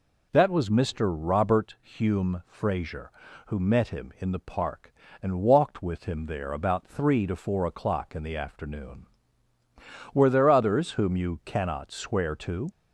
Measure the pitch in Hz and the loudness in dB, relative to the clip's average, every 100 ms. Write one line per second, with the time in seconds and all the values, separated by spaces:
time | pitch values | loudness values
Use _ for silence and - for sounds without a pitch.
0 | _ _ _ 143 196 175 101 107 131 - | _ _ _ 4 4 2 2 2 2 0
1 | 104 80 80 98 107 110 104 - _ - | 0 0 2 2 4 2 2 -16 _ -2
2 | 110 101 92 90 - - 107 92 82 71 | 0 2 0 -4 -8 -4 -2 -2 -6 -10
3 | - _ - - - 104 92 120 113 - | -16 _ -20 -20 -6 -2 2 2 0 -6
4 | 64 - 92 92 - - 82 - - _ | -12 -8 -6 -6 -6 -6 -6 -6 -20 _
5 | - - 95 90 104 143 147 - 90 82 | -20 -10 -6 -2 4 6 4 -4 -8 -6
6 | - 80 80 76 69 73 95 90 _ - | -6 -6 -6 -8 -6 -4 -2 -2 _ -2
7 | 147 131 95 92 - 98 85 - 107 85 | 0 2 0 -4 -4 -2 -2 -2 -4 -4
8 | - 85 80 78 71 - 76 73 67 - | -6 -10 -8 -8 -8 -10 -12 -10 -12 -18
9 | - _ _ _ _ _ _ - - - | -20 _ _ _ _ _ _ -20 -20 -20
10 | - 143 135 131 143 135 110 113 170 - | -4 4 4 6 6 6 4 0 -2 -2
11 | 98 90 87 82 - 107 90 71 69 - | 0 0 -2 -6 -6 -4 -4 -6 -10 -14
12 | - 98 82 78 - 87 156 _ _ | -4 -2 -2 -4 -6 -6 -6 _ _